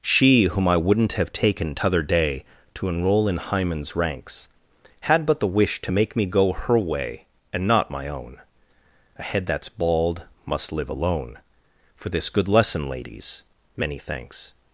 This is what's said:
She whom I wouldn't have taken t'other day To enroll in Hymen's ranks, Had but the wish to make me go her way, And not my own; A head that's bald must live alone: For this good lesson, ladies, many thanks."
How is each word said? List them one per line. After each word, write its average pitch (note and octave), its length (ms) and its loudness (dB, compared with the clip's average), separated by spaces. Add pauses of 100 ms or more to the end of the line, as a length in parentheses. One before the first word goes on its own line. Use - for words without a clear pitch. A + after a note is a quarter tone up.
She C3 420 6
whom F#2 220 2
I F2 100 6
wouldn't G#2 360 2
have - 180 -2
taken E2+ 440 0
t'other F2+ 260 2
day D2+ 420 0 (300)
To - 160 -6
enroll F#2+ 380 2
in F2+ 100 0
Hymen's E2+ 580 -4
ranks, D#2+ 540 -4 (520)
Had D#3 260 2
but D#3 120 0
the G#2+ 60 0
wish G2 360 2
to - 100 -6
make F#2 260 0
me A2 100 2
go F#2+ 280 2
her - 260 0
way, C#2+ 460 -4 (260)
And F#2 160 -2
not A2 220 2
my C#2 180 -8
own; B1+ 300 -10 (800)
A - 40 -14
head F#2+ 240 -2
that's D#2+ 220 -4
bald E2+ 540 0 (240)
must D2 260 -2
live D2+ 160 -4
alone: C#2 500 -2 (600)
For - 100 -10
this F2+ 220 -2
good G2 180 0
lesson, G2 400 2
ladies, A#1+ 560 -8 (320)
many D2 220 -6
thanks." - 560 -12 (200)